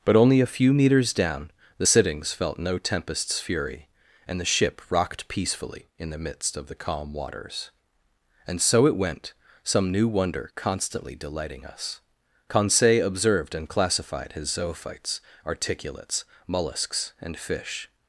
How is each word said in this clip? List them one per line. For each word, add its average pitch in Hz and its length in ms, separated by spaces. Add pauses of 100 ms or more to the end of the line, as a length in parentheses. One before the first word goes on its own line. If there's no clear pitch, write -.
But 104 120
only 131 260
a 123 60
few 131 260
meters 135 400
down, 78 380 (260)
the 95 100
Sittings 82 480
felt - 260
no 90 200
tempest's - 640
fury, 67 480 (380)
and 90 140
the 87 40
ship - 360 (100)
rocked 87 380
peacefully - 580 (120)
in 80 120
the 78 80
midst - 380
of 73 120
the - 80
calm 73 360
waters. - 580 (760)
And 90 140
so 123 260
it 151 100
went, 90 360 (320)
some 95 280
new 107 160
wonder 92 460
constantly - 600
delighting 73 520
us. - 340 (480)
Conseil 110 580
observed 95 480
and 80 140
classified 80 680
his 76 180
zoophytes, - 680 (240)
articulates, - 800 (220)
mollusks, - 760
and - 180
fish. - 500 (200)